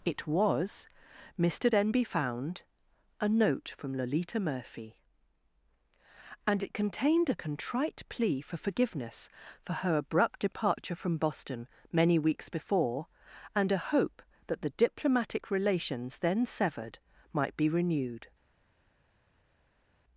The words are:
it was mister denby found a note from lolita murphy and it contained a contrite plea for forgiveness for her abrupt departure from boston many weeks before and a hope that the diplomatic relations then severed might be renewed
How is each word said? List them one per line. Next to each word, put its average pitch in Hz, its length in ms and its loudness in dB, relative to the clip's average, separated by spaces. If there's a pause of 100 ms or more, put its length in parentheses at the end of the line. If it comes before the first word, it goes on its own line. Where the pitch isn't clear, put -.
it - 220 -2
was 165 600 0 (500)
mister 170 320 2
denby 220 380 4
found 135 580 -2 (560)
a 214 80 0
note 214 500 2
from 135 160 -6
lolita 135 460 -2
murphy 127 560 -6 (1500)
and 202 160 2
it - 100 -6
contained 294 560 2
a 220 60 2
contrite - 720 -4
plea 170 320 0
for - 160 -8
forgiveness 175 720 -2 (320)
for - 120 -6
her 160 240 2
abrupt - 420 2
departure - 560 -2
from 165 240 -2
boston 131 480 -4 (240)
many 170 260 6
weeks 156 320 0
before 156 560 0 (500)
and 196 160 2
a 190 180 0
hope - 340 0 (240)
that - 160 -4
the 147 80 -2
diplomatic - 800 0
relations 180 680 -2
then 208 280 0
severed 120 500 -4 (360)
might 143 220 0
be 156 140 2
renewed 151 600 0 (1900)